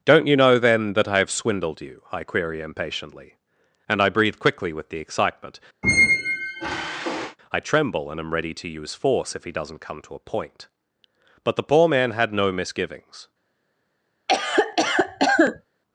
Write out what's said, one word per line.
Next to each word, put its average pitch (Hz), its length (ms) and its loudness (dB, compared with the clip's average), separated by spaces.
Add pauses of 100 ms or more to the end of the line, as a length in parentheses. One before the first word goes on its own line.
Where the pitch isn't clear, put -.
"Don't 143 240 6
you 147 80 6
know, 131 240 6
then, 113 340 2
that 104 140 2
I 101 120 2
have 92 120 0
swindled 87 480 -2
you?" 67 220 -16 (100)
I 85 120 -8
query 82 360 -4
impatiently, 78 760 -10 (520)
and 104 140 2
I 98 80 6
breathe 107 300 0
quickly 92 340 0
with 78 160 -10
the 80 80 -10
excitement; 80 640 -4 (1900)
I 87 100 -2
tremble 87 500 -2
and 78 80 -8
am 80 140 -6
ready 82 220 -4
to - 120 -14
use 78 280 -12
force 117 400 -2
if - 100 -14
he 87 60 -10
doesn't 78 280 -10
come 78 220 -14
to - 140 -18
a 67 40 -16
point. - 480 -10 (760)
But 113 120 -2
the 107 80 -4
poor 160 240 6
man 127 240 2
had 110 220 0
no 101 180 2
misgivings. 87 800 -6 (2750)